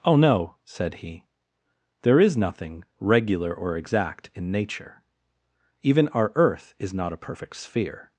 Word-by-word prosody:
"Oh 170 -2 +5
no," 140 - +4
said - - -6
he. 85 0 -15 0.8
"There 125 +4 +6
is 205 -1 +6
nothing 85 -5 -4
regular 100 -5 +2
or 85 -1 -5
exact 80 - -3
in 90 0 -7
nature; 105 +1 -6 0.8
even 150 +2 +5
our 110 -6 -1
earth - - +2
is 95 -1 -7
not 90 -2 -4
a 80 - -9
perfect - - -12
sphere. - - -6
100 Hz, 145 wpm, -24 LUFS, 85-120 Hz, 0.8 s, There